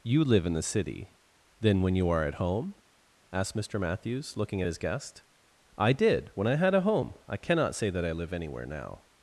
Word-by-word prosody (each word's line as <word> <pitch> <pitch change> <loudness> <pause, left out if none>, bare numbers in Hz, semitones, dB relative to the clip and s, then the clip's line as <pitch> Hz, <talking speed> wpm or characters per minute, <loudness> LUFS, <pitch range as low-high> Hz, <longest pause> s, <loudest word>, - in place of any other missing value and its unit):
"You 140 +7 +4
live 105 - +4
in 85 - 0
the 80 -1 -2
city, - - -3 0.5
then, 100 -4 +4
when 95 0 +3
you 95 -2 +2
are 80 -2 +2
at 70 +5 -4
home?" 95 - -2 0.6
asked 95 +2 -2
Mister 110 0 -4
Matthews, 110 - -4
looking 105 -2 -3
at 90 - 0
his 85 -2 -3
guest. - - -6 0.5
"I 130 - +5
did, 220 +12 +3
when 100 +3 -1
I 130 - +4
had 190 +5 +4
a 195 +1 +4
home; 215 -1 +1
I - - -6
cannot 165 -5 +1
say 110 -4 0
that 90 -2 -2
I 85 - -1
live 85 0 -6
anywhere 75 -9 -7
now." - - -10
95 Hz, 215 wpm, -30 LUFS, 85-130 Hz, 0.6 s, I